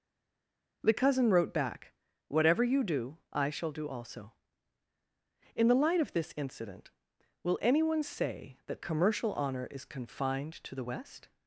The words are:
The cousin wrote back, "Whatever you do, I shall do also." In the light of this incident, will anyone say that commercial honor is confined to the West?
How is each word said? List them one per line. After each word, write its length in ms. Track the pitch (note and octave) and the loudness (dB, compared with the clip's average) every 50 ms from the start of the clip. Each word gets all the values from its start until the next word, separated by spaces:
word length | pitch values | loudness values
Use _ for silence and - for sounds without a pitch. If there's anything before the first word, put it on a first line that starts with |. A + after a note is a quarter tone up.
| _ _ _ _ _ _ _ _ _ _ _ _ _ _ _ _ - | _ _ _ _ _ _ _ _ _ _ _ _ _ _ _ _ 2
The 100 | G#3 A3 | 2 4
cousin 360 | - C4 C#4 C4 B3+ B3 A3+ | 6 4 4 4 4 4 6
wrote 240 | F#3+ F3 E3+ - - | 6 4 4 2 0
back, 380 | D#3+ C3+ A#2+ - - - - _ _ _ _ _ _ _ | -2 -2 -2 -6 -10 -16 -20 _ _ _ _ _ _ _
"Whatever 360 | _ C#3 D#3 D#3 D#3+ E3+ G3 B3 | _ 0 4 4 4 4 4 2
you 200 | A#3+ C4 C#4 B3 | 2 2 0 2
do, 340 | F3+ D#3+ C3 A2+ C3 D#3+ _ _ _ | 0 0 0 -2 -4 -8 _ _ _
I 200 | - D3 C#3 D3 | -2 0 0 0
shall 200 | D3 - F3 D#3+ | -2 -4 -6 -4
do 160 | C#3 D3+ D3+ | -4 -4 -6
also." 460 | C#3+ C3+ A#2+ A#2+ - - A#2+ G#2 A2 _ _ _ _ _ _ _ _ _ _ _ _ _ _ _ _ _ _ _ _ _ _ _ - _ | -6 -6 -8 -8 -10 -12 -14 -14 -16 _ _ _ _ _ _ _ _ _ _ _ _ _ _ _ _ _ _ _ _ _ _ _ -12 _
In 140 | A#3 A#3 | 2 4
the 120 | A#3 B3 C4 | 4 4 4
light 200 | D4 D#4+ F4+ F4 | 4 2 2 0
of 120 | D4 - | 0 0
this 220 | - E3+ D#3 - - | -2 -4 -4 -2 -6
incident, 520 | - C#3+ C3 - - A#2 G#2 F#2 F#2+ - - _ _ _ _ _ _ _ _ _ _ _ | -6 -6 -6 -6 -8 -10 -10 -10 -14 -16 -20 _ _ _ _ _ _ _ _ _ _ _
will 160 | F3 F3+ - | -2 -2 2
anyone 400 | - A#3 C4+ D#4 D#4+ D#4+ D#4+ D#4 | 2 2 4 4 2 2 0 -2
say 580 | D4 - - - E3 C3 G2+ F2 - C#3 C3 _ _ | -2 -4 -2 -2 -2 -2 -2 -8 -12 -14 -16 _ _
that 140 | - C3 - | -10 -8 -8
commercial 520 | - - D#3+ D3+ E3+ G#3+ G#3+ - - G#3+ - | -4 -4 0 2 2 2 2 0 -2 -2 -2
honor 340 | - C#3+ C#3 C3 B2+ B2+ - | 0 -2 -2 -2 -4 -6 -6
is 120 | - C3+ - | -8 -12 -12
confined 720 | _ - C#3 A#2+ - - - C#3 C3 C3+ C3+ C#3+ D#3+ D#3+ - - | _ -8 -8 -8 -8 -4 -2 -2 0 0 -2 -4 -8 -10 -12 -14
to 120 | - C#3 | -10 -8
the 100 | C3 A#2+ | -6 -6
West? 440 | A#2+ A#2+ F#3+ C#4 - - - - _ _ _ _ | -4 -6 -6 -8 -12 -18 -20 -20 _ _ _ _